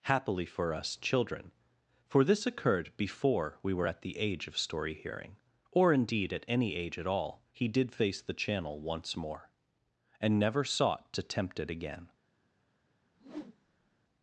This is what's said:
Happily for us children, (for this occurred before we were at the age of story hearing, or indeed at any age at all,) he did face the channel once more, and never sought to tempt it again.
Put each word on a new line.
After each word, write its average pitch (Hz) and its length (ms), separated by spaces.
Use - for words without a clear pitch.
Happily 104 420
for 85 260
us - 220
children, - 560
(for 139 160
this 208 240
occurred 107 500
before 101 640
we 95 100
were 87 160
at 85 180
the 92 140
age 101 300
of - 100
story 78 380
hearing, - 400
or 180 220
indeed 107 400
at 82 120
any 117 300
age 87 220
at 85 80
all,) 92 440
he - 160
did 120 280
face 101 260
the - 140
channel 76 480
once 80 340
more, 78 340
and 107 180
never 113 280
sought - 480
to 95 80
tempt - 380
it 78 100
again. 80 400